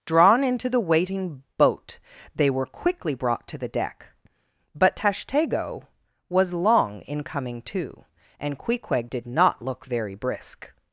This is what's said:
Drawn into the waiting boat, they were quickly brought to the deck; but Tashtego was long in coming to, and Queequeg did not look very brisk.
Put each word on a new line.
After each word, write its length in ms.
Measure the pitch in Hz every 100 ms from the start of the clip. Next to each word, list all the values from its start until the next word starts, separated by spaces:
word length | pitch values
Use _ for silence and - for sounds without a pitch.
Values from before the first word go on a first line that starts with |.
Drawn 380 | - 165 180 240
into 260 | 269 247 254
the 100 | 247
waiting 640 | 175 165 180 190 185 135 _ -
boat, 420 | 143 104 - - _ - -
they 140 | - 143
were 160 | 131
quickly 480 | 127 - - - 165
brought 340 | 131 123 117 -
to 100 | 127
the 100 | 120
deck; 460 | 123 101 - - _ _ _ _ _ _
but 220 | 147 185
Tashtego 880 | - 208 - - 277 311 123 90 82 - _ _ _ _
was 240 | 180 185
long 480 | 175 190 233 110 202
in 220 | - 147
coming 380 | 143 151 127 120
to, 420 | - 190 131 - _ _ _ _
and 180 | 147 143
Queequeg 540 | - 240 - 131 120
did 160 | 127 120
not 340 | 131 180 -
look 240 | 120 123
very 300 | - 120 107
brisk. 580 | 98 127 107 - - - _ _